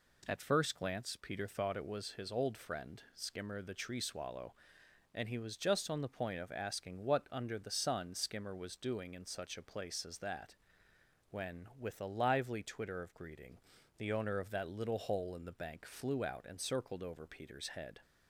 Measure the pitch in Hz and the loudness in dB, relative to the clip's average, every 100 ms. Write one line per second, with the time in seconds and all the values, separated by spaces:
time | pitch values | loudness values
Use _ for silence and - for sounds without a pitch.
0 | _ - - 101 - 147 151 - 92 95 | _ -10 -4 -4 6 6 6 2 0 0
1 | 123 - - 98 98 - 98 98 82 104 | -2 -8 -4 -2 -2 2 2 2 0 -2
2 | - - 98 107 135 110 - 76 65 110 | -4 -6 -2 2 2 0 -4 -4 -4 -10
3 | - - - - 101 101 95 95 - 123 | -14 -8 -6 -4 -2 -4 -4 -4 -2 0
4 | - 80 65 64 62 - - - - - | 0 0 -2 -2 -8 -10 -20 -20 -20 -20
5 | _ - 113 120 110 104 175 196 - 151 | _ -4 0 0 -2 0 4 4 4 0
6 | 139 - 113 90 90 - 101 - 92 92 | 0 0 0 2 -2 -2 0 -2 -4 -4
7 | 110 143 - 131 120 113 107 - - 117 | 4 4 4 -4 -2 -2 -2 2 2 2
8 | 87 92 - 107 101 92 90 - 127 113 | 0 -2 -2 -2 -4 -4 -6 -2 -2 0
9 | 90 90 92 - 90 - - 104 90 - | -2 -8 -6 -6 -4 -6 -6 -6 -4 -4
10 | 85 85 98 80 57 - - - - - | -6 -4 -2 -2 -6 -16 -20 -20 -20 -20
11 | - _ _ 101 92 87 101 131 117 - | -20 _ _ -2 -2 -2 -10 -2 -2 0
12 | 98 104 120 135 123 113 - - 104 92 | -2 4 8 6 4 -2 -2 -4 -2 -2
13 | 87 - 82 73 65 - - - - - | -4 -8 -10 -8 -12 -16 -20 -20 -20 -2
14 | 107 107 107 101 98 101 87 101 113 110 | 2 4 4 2 2 0 0 0 2 2
15 | - 101 90 90 85 82 82 80 - - | 4 2 2 -4 -6 -6 -6 -6 -12 -2
16 | 127 139 82 65 - 101 - 131 - 92 | 2 4 2 0 -8 -4 2 2 2 -4
17 | 90 80 78 - 73 69 - 92 69 - | -2 -4 -10 -10 -10 -6 -6 -4 -6 -10
18 | - _ | -20 _